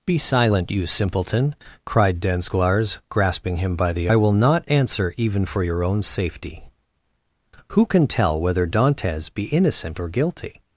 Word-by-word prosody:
"Be 180 -3 +1
silent, 115 - +2
you 95 -3 -2
simpleton!" 105 - 0 0.3
cried 95 -6 +2
Danglars, 95 +3 -1
grasping 90 -3 -1
him 90 0 -3
by 85 0 -1
the 85 0 -3
I 110 - +4
will 105 -2 +4
not 135 +11 +3
answer 125 - +1
even 100 -4 -1
for 95 +1 -3
your 85 0 -2
own 100 +4 -1
safety. - - -2 1.1
Who 215 +3 +5
can 180 -9 +3
tell 80 -8 +1
whether 90 0 0
Dantès 90 - -1
be 100 - -5
innocent 145 - 0
or 85 -1 -6
guilty? 150 - -4
100 Hz, 155 wpm, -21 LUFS, 90-120 Hz, 1.1 s, Who